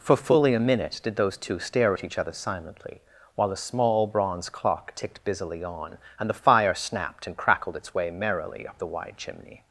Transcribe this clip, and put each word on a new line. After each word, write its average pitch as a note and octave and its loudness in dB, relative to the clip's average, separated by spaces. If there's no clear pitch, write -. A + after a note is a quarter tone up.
For C#3 6
fully C#3+ 4
a A2 0
minute A#2 0
did G#2+ -4
those G2+ 0
two F#2 -4
stare A2+ 2
at F#2 -4
each A2 -8
other E2+ -4
silently, - -10
while G#2 2
the F#2+ -4
small A2+ 2
bronze G2 -2
clock - -2
ticked - -10
busily F2+ -4
on, E2+ -10
and G#2+ -2
the A2 0
fire G#2+ 6
snapped - -6
and F2 -10
crackled - 0
its - -12
way F2 0
merrily F2 -4
up - -16
the F#2+ -6
wide D#2+ -8
chimney. - -14